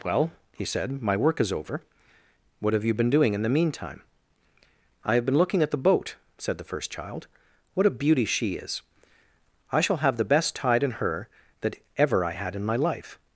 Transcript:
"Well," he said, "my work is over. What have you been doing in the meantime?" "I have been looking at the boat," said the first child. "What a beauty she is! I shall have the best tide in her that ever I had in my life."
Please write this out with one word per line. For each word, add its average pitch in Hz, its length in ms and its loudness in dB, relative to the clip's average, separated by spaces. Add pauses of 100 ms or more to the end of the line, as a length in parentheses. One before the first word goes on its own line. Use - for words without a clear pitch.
"Well," 120 280 0 (260)
he 98 80 -6
said, 123 360 -4
"my 104 140 2
work 135 240 0
is 101 140 2
over. 92 280 -6 (760)
What 107 140 0
have 107 100 0
you 113 100 2
been 117 160 2
doing 131 240 4
in 104 100 -2
the 110 60 0
meantime?" 139 520 -2 (1000)
"I 110 120 0
have 123 100 2
been 131 120 2
looking 175 240 2
at 147 100 2
the 147 60 0
boat," 165 380 2 (220)
said 92 200 -4
the - 60 -12
first - 280 -8
child. 101 360 -10 (460)
"What 190 120 0
a 196 60 4
beauty 135 340 2
she 101 300 -2
is! - 260 -8 (920)
I 143 100 4
shall 175 160 0
have 135 200 2
the 113 80 2
best 143 300 2
tide 123 280 2
in 135 80 0
her 95 360 -4 (340)
that 110 160 -4 (200)
ever 120 280 2
I 85 60 -2
had 95 240 -6
in 101 80 -4
my 107 120 0
life." 143 440 -4 (160)